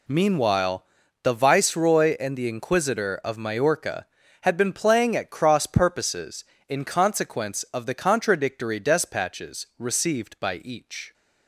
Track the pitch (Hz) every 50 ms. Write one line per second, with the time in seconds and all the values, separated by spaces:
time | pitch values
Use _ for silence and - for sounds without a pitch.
0 | _ - 135 160 190 208 190 151 120 104 98 98 95 92 92 92 _ _ _ _
1 | _ _ _ _ - 127 123 110 131 135 160 196 196 - - 170 165 165 160 156
2 | 156 160 156 - 131 135 139 127 123 117 113 110 - - 180 180 156 139 117 107
3 | 104 98 92 - - - 113 110 110 110 107 117 135 156 156 - - 98 - -
4 | - _ _ _ _ _ _ _ - 185 175 165 196 196 180 - - 214 226 233
5 | 240 240 208 139 98 _ - - 165 156 151 147 - - - - 180 175 - -
6 | - - - 90 82 - - - - _ _ _ _ _ 139 135 135 - - 175
7 | 185 214 208 - 180 - - 131 107 104 98 - - _ - 127 117 120 127 -
8 | - 185 214 233 - 226 190 156 139 131 - - 123 113 110 107 98 139 160 175
9 | - _ - 110 92 87 - - 87 76 65 - - _ _ _ 117 123 117 -
10 | - 170 156 120 107 - - _ - 98 92 85 - 127 123 98 _ _ - -
11 | - - _ _ _ _ _ _ _